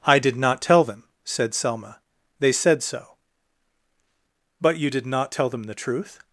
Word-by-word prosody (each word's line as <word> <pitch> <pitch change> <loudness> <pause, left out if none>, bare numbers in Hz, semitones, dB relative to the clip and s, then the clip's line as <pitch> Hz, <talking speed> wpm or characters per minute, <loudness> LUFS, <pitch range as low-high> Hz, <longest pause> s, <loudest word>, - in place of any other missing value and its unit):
"I 140 -1 +7
did 135 -2 +2
not 130 0 0
tell 170 -1 +7
them," 115 -5 -12 0.2
said 115 - -2
Selma. 110 -2 -4 0.4
"They 135 -1 +4
said 160 +4 +3
so." - - -6 1.5
"But 160 -1 +2
you 145 -2 -1
did 135 -1 -4
not 130 +1 -2
tell 130 - 0
them 120 -3 -9
the 105 -1 -12
truth?" - - -6
130 Hz, 170 wpm, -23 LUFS, 115-145 Hz, 1.5 s, I